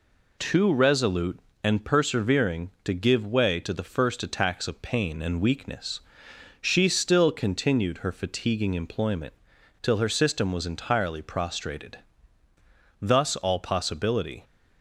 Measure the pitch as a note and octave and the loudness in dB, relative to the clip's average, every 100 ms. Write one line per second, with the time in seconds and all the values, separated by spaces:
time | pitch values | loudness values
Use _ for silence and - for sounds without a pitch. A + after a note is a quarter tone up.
0 | _ _ _ _ - E3 G3+ C3 C3 C#3 | _ _ _ _ 0 2 4 4 4 4
1 | A#2 F2+ F2 - _ _ G#2+ G#2 - D3 | 2 0 -2 -4 _ _ 0 0 2 0
2 | C#3+ B2 G#2+ C#3 G#2 E2 F2 _ - F2+ | 2 -2 2 2 2 -2 -8 _ -4 0
3 | A2+ B2+ G#2 B2 A2+ E2+ - F2 F2 - | 2 2 2 2 2 0 -4 -6 -4 0
4 | B2 - F#2+ - F#2+ F2+ - - - B2 | 0 -2 -8 0 0 0 -8 -10 -4 -2
5 | F#2 D#2 D#2+ F2 G#2+ C3+ - - - - | -2 -4 -2 0 0 0 -6 -12 -10 -12
6 | - - - - - _ - F3+ F#3 - | -14 -20 -20 -20 -20 _ 0 2 2 2
7 | - F3+ E3 - G#2+ F2+ C#3+ C3+ F#2 E2 | 2 4 4 2 -2 0 2 2 0 -2
8 | F#2 - F#2 - A#2 A2 G2+ F2+ E2 - | -6 -4 -8 -2 -2 0 0 -2 -4 -2
9 | A2 F2+ C#2+ _ _ _ _ _ - G#2+ | -2 -2 -6 _ _ _ _ _ 0 2
10 | A2+ - D3+ - G2 F2 E2+ E2 - A#2+ | 0 2 0 2 -2 -2 -4 -8 -2 0
11 | F2+ D#2+ D#2 F#2+ F2 - D#2+ D2 - - | 0 -6 -6 -4 -4 -6 -8 -10 -12 -20
12 | _ _ _ _ _ _ _ _ _ _ | _ _ _ _ _ _ _ _ _ _
13 | G2+ B2+ C#3+ - F#2+ F#2 - F#2 - D#2 | 2 2 2 -2 -2 -2 -2 -4 -2 -2
14 | G2+ A#2+ D#2 B1+ _ _ _ _ | -2 -2 -4 -12 _ _ _ _